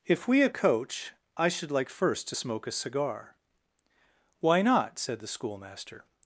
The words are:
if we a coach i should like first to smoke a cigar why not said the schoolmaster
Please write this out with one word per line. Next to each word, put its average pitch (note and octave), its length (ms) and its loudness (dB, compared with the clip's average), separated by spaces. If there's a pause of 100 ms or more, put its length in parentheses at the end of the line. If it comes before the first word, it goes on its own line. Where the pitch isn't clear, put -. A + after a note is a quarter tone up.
if - 220 2
we C4+ 160 6
a C4 60 4
coach C#3 640 0 (240)
i E3 120 2
should E3+ 220 -4
like C3+ 180 0
first - 380 0
to - 80 -8
smoke A2+ 340 -6
a A#2+ 40 -4
cigar A#2+ 680 -6 (1040)
why E3+ 220 4
not G#3+ 360 2
said A2+ 200 -6
the G#2+ 80 -14
schoolmaster G2 800 -10 (180)